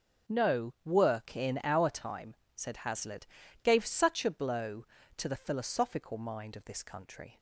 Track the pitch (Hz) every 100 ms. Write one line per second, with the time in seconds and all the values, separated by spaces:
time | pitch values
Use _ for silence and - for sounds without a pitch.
0 | _ _ - 226 214 123 117 _ 156 185
1 | 165 113 - 117 131 131 147 208 226 -
2 | - 101 110 - _ - - 113 120 110
3 | 110 104 - - - - - 226 - -
4 | 330 - 220 156 135 120 110 107 - -
5 | _ - 147 131 - 139 - - 240 147
6 | - 110 113 110 107 104 - - - 95
7 | 92 - - -